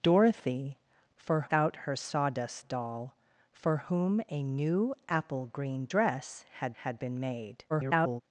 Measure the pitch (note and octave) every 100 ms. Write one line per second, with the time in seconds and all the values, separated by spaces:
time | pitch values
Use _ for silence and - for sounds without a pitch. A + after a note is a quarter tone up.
0 | E3+ F3+ A3+ - - B2+ C#3 - _ _
1 | _ _ - D#3 C#3+ D#3 D#3 - - C3+
2 | - D3+ C#3+ B2 A#2+ - - B2+ A#2 A#2
3 | B2+ _ _ _ _ - E3 D3+ - F3
4 | F3+ G#3 - D3 C3+ C3+ D3+ F3+ A#3+ C4+
5 | - D#3+ - C3+ B2+ C#3 C#3 C3 B2+ G3
6 | A3 C3 - - - - B2+ A#2 C3+ A#2+
7 | B2+ B2+ C3 A#2+ G#2+ - - D#3 C3+ E3
8 | D3 A#2+ _